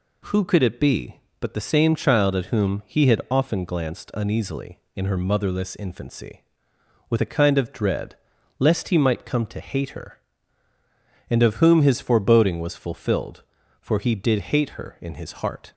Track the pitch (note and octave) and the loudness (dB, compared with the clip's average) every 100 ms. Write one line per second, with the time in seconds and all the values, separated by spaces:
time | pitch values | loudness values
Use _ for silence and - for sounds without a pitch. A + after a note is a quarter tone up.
0 | _ _ - G#3 F#3 E3+ B2 - D3 G2 | _ _ -2 -2 2 2 2 2 0 0
1 | A#1+ - _ _ A#2 G#2+ - D3+ D#3+ D#3 | -4 -16 _ _ -6 -6 -2 2 2 2
2 | - A#2 G2 F#2 F2+ A2 G2+ G2+ - D3+ | 2 2 2 0 -2 0 0 -2 -4 0
3 | C3+ A2 - C3+ C3 G2 F2 F2 D#2+ E2+ | 2 2 0 -2 0 -4 -4 -4 -4 -8
4 | - - G#2 A2+ F#2+ D2+ G1+ - _ - | -10 -6 -2 -2 -4 -8 -10 -18 _ -6
5 | F#2 F#2 F#2 G#2 G2 F#2 F#2+ - G2 F2 | -2 -2 0 0 0 -4 -6 -8 -10 -10
6 | C2+ - - - _ _ _ _ _ _ | -14 -12 -14 -16 _ _ _ _ _ _
7 | _ A#2 A2 - D3 C#3 B2 - G2+ C2 | _ -4 -2 2 2 2 -2 -2 -2 -2
8 | G#1 - _ _ _ _ C3+ E3+ - E3 | -6 -16 _ _ _ _ 2 2 0 2
9 | C3+ B2 - A#2+ A2+ - - C3+ C#3 - | 2 0 -4 -4 -4 -8 -6 -6 -6 -10
10 | - - _ _ _ _ _ _ _ _ | -16 -20 _ _ _ _ _ _ _ _
11 | _ _ _ A#2 A#2 - E3 E3 C#3+ B2 | _ _ _ 2 2 4 4 6 4 2
12 | - A#2 G2+ A#2 G#2 E2+ E2+ - E2+ E2+ | 0 0 6 6 6 0 -6 -8 -10 -6
13 | - F#2+ G1+ - _ _ _ _ - G#2 | -2 -2 -4 -14 _ _ _ _ -4 -2
14 | B2 G#2+ A#2 G#2+ - D3 D3+ - - - | 0 -2 0 -2 0 -2 -2 -8 -14 -12
15 | E2+ D2+ D#2+ - - - - | -12 -10 -12 -8 -8 -8 -18